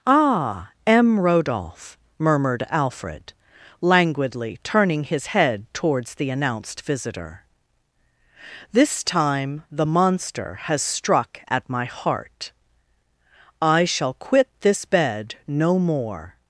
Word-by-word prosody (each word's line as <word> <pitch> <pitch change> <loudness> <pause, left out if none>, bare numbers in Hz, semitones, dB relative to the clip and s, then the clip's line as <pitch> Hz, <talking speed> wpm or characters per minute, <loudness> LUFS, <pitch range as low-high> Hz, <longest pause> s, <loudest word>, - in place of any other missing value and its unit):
"Ah, 225 - +3 0.2
M. 225 -1 +6
Rodolph," 165 - -1 0.2
murmured 145 -6 +1
Alfred, - - -4 0.5
languidly 145 -10 +2
turning 180 -9 +2
his 145 -1 -4
head 105 -3 +2
towards 135 -8 -2
the 145 -3 -4
announced 130 -5 -4
visitor, 100 - -7 1.3
"this 270 +7 +3
time 145 -3 -1
the 155 +1 -1
monster 180 +3 0
has - - -2
struck - - 0
at 130 0 -2
my 125 -1 -3
heart; - - -6 1.1
I 160 +2 +4
shall 130 -6 -1
quit 265 - +2
this 205 -1 +2
bed 120 - 0
no 160 +5 +1
more. 110 - -3
150 Hz, 105 wpm, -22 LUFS, 125-180 Hz, 1.3 s, M